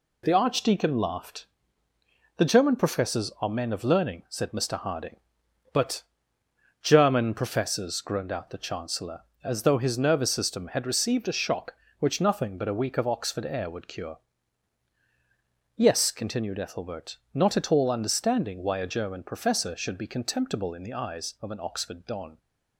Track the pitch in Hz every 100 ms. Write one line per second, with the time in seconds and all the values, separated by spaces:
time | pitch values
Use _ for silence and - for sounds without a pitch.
0 | _ _ - 180 247 - - 202 165 123
1 | 92 87 - - - _ _ _ _ _
2 | _ _ _ - 170 233 285 247 170 -
3 | 123 120 98 - 104 113 120 101 117 180
4 | 143 85 _ - 101 107 - 101 101 85
5 | - - _ _ _ _ _ 143 - -
6 | _ _ _ _ _ _ _ _ - 156
7 | 143 127 113 104 123 120 95 - 90 -
8 | - 101 92 90 - - - 92 85 -
9 | 90 82 _ _ - 113 151 139 131 117
10 | 139 156 120 - - - 87 135 127 123
11 | - 247 190 - - 139 - _ _ _
12 | 147 - 190 196 110 92 104 101 131 -
13 | 120 117 - - 139 139 90 87 - -
14 | 82 80 _ _ _ _ _ _ _ _
15 | _ _ _ _ _ _ _ - 226 -
16 | - - 110 127 107 95 90 - 87 82
17 | - - _ 135 196 - - 151 127 117
18 | 107 - 226 247 113 92 95 95 92 117
19 | 104 92 - - - - 90 82 - 92
20 | 107 127 117 131 127 110 92 85 95 123
21 | 113 85 - - 104 104 85 - - 87
22 | - 107 82 78 _ _ _